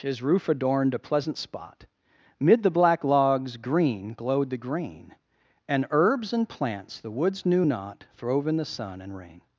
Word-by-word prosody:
His 135 -3 -5
roof 170 +7 +1
adorned 135 -2 +1
a 120 - -3
pleasant 150 0 -2
spot; - - -11 0.5
Mid 220 - +6
the 195 - +4
black 170 -1 +4
logs 135 -3 +2
green 120 - -1
glowed 130 +4 -1
the 130 - -4
grain, 140 +7 -8 0.5
And 135 -1 0
herbs 210 - +3
and 230 -1 0
plants 115 -2 -6
the 110 - -11
woods 185 - -2
knew 180 0 +3
not 100 -9 -3
Throve 135 +5 -2
in 155 - +1
the 160 -1 -2
sun 95 -5 -9
and 95 +1 -12
rain. 90 -2 -17
135 Hz, 175 wpm, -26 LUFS, 120-160 Hz, 0.5 s, Mid